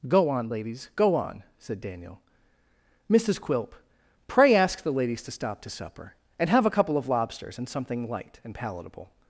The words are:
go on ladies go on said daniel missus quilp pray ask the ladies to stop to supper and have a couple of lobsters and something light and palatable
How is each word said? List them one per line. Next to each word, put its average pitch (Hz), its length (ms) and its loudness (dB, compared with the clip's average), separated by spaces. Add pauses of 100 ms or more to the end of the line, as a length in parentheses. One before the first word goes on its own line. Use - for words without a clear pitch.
go 170 220 4
on 123 200 -2
ladies 113 480 -8
go 202 180 4
on 98 300 -4 (140)
said - 240 -8
daniel 87 400 -12 (880)
missus 220 280 4
quilp 120 380 -4 (520)
pray 262 280 6
ask 185 260 2
the 147 120 -2
ladies 123 300 0
to 123 80 -14
stop 107 300 -8
to 113 80 -14
supper - 440 -14 (240)
and 165 140 0
have 226 160 4
a - 40 4
couple 170 260 2
of 127 100 -2
lobsters 113 500 -2
and 123 100 -8
something 120 400 -6
light - 360 -10
and 113 120 -12
palatable 90 560 -10 (200)